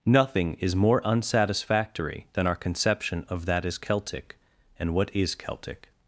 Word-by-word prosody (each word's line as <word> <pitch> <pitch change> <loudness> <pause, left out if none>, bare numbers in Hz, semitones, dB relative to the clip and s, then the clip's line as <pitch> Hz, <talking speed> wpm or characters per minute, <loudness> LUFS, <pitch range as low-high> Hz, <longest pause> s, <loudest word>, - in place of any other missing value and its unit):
Nothing 115 - +4
is 90 0 -1
more 110 +6 +4
unsatisfactory 110 - 0
than 95 -1 +1
our 90 - +2
conception 90 0 -1
of 90 -1 -6
that 90 0 +1
is 90 0 -3
Celtic 105 +2 -4 0.4
and 85 -1 -2
what 100 +3 0
is 95 -5 0
Celtic. - - -11
95 Hz, 150 wpm, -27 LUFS, 90-110 Hz, 0.4 s, Nothing